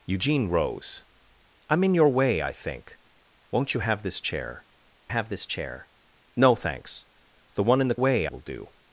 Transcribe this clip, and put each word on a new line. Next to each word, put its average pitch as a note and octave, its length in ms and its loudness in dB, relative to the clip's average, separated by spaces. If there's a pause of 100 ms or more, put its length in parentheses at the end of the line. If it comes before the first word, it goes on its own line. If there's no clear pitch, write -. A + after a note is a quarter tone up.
Eugene G#2 440 0
rose. D2 540 -2 (640)
"I'm E3 140 2
in F#3+ 100 2
your D#3+ 160 6
way, B2+ 320 2
I C#2 100 -2
think. - 460 -10 (540)
Won't C3+ 220 0
you B2 60 0
have G#2+ 220 -2
this F#2+ 180 -6
chair B1 460 -8 (420)
have A2+ 200 -4
this G#2 180 -8
chair?" C2 440 -10 (460)
"No, B2 200 6
thanks. - 500 -8 (500)
The G2+ 80 0
one B2+ 180 4
in C3 60 2
the A#2+ 80 2
way B2 320 0
will C2 140 -8
do. A#1 300 -12 (220)